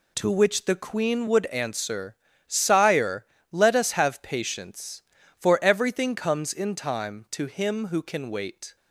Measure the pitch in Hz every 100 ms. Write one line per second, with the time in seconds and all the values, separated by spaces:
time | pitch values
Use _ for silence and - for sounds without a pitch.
0 | _ - 208 196 208 - - 185 - 214
1 | 226 233 226 220 - 127 117 110 - 104
2 | 95 _ _ _ _ - - 196 214 170
3 | 104 98 _ _ _ 170 214 240 226 -
4 | 147 - - 131 113 - 90 - - -
5 | _ _ _ _ 180 175 185 202 247 240
6 | 254 233 175 151 151 147 202 196 151 120
7 | 107 104 110 - 139 - 202 214 214 165
8 | - 156 127 107 98 _ - _ _